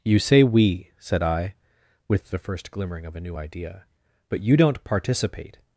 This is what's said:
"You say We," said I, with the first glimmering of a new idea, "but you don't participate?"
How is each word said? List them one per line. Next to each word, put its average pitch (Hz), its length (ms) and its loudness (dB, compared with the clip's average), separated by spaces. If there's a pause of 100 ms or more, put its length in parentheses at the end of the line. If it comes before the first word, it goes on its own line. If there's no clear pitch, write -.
"You 107 160 4
say 139 240 6
We," 110 540 2
said - 240 -4
I, 85 340 -2 (520)
with - 240 -2
the 92 80 -6
first - 320 -10
glimmering 87 340 -8
of 80 100 -12
a 82 60 -10
new 87 160 -10
idea, 82 500 -12 (420)
"but 95 120 -4
you 113 160 4
don't 151 280 2
participate?" 101 760 -6 (180)